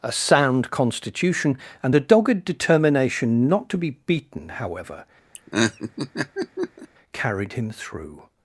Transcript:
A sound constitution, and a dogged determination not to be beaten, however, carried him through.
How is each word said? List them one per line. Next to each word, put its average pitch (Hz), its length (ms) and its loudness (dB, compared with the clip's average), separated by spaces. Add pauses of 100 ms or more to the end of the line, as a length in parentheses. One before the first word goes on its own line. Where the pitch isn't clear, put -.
A 120 80 -4
sound 131 600 2
constitution, 139 880 -2 (240)
and 131 120 2
a 147 60 6
dogged 196 460 4
determination 135 1000 2
not 196 200 0
to 190 100 -4
be 170 120 -2 (160)
beaten, 156 420 -4
however, 87 560 -10 (2000)
carried 101 420 -4
him 113 160 -6
through. 76 600 -14 (140)